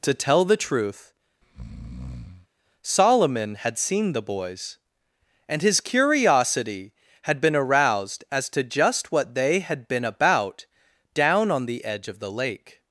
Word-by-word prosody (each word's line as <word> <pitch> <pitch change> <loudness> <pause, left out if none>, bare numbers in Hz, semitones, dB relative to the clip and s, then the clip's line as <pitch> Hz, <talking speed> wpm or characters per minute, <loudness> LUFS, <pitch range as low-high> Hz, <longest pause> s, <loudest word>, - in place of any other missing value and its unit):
To 140 - 0
tell 145 +6 +3
the 215 +3 +4
truth, 105 - -4 1.7
Solomon 140 - +3
had 115 +2 -6
seen 195 - -1
the 115 - -4
boys, 95 -2 -9 0.7
and 150 0 -4
his 205 -4 +5
curiosity 125 - +2 0.3
had 150 -3 -1
been 160 0 +2
aroused 135 -8 +1
as 135 -1 -2
to 140 - -2
just 120 - 0
what 120 - -2
they 135 +8 +2
had 155 -10 -7
been 125 -2 -3
about 110 -4 +1 0.5
down 185 +8 +3
on 125 -3 -2
the 120 0 -8
edge 105 -2 -7
of - - -11
the 95 - -10
lake. 125 +4 -7
135 Hz, 140 wpm, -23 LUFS, 110-170 Hz, 1.7 s, his